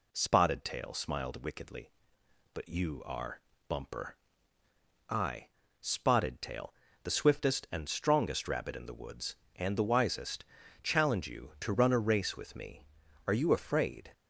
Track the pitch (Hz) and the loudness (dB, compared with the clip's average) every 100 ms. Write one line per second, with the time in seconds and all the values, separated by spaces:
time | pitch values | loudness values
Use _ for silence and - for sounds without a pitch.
0 | _ - - 104 87 69 - 64 - - | _ -6 4 6 6 2 -4 -8 -6 -8
1 | - 71 64 - 69 - 67 62 58 _ | -4 -4 -4 -6 -8 -8 -12 -12 -14 _
2 | _ _ _ _ _ - - 87 85 69 | _ _ _ _ _ -12 -6 -2 -2 -2
3 | - 64 60 - _ _ _ 71 67 55 | -6 -4 -4 -8 _ _ _ -4 -4 -8
4 | - - _ _ _ _ _ _ _ _ | -8 -12 _ _ _ _ _ _ _ _
5 | - 110 85 57 - _ _ _ - - | -4 -2 -2 -4 -14 _ _ _ -6 0
6 | 131 120 76 62 - 55 - _ _ _ | 4 4 4 -4 -8 -8 -10 _ _ _
7 | - - 147 143 135 - - 82 76 - | -6 4 4 6 0 0 -4 -6 -4 -2
8 | - 151 95 69 - 65 64 65 60 58 | 2 4 2 -2 -2 -4 -4 -8 -10 -10
9 | 58 60 - - _ - 92 101 107 123 | -12 -10 -12 -12 _ -4 -2 0 2 4
10 | 113 - - - - - - - - 160 | 2 -2 -8 -10 -14 -20 -20 -10 0 2
11 | 151 107 69 57 60 - - 101 127 123 | 4 2 -2 -10 -12 -8 -2 4 6 6
12 | 107 107 92 - - - 50 - - - | 4 2 2 -6 -12 -10 -12 -14 -20 -20
13 | - - - 110 165 127 - 151 95 55 | -20 -8 0 2 4 2 2 0 0 -4
14 | - _ | -16 _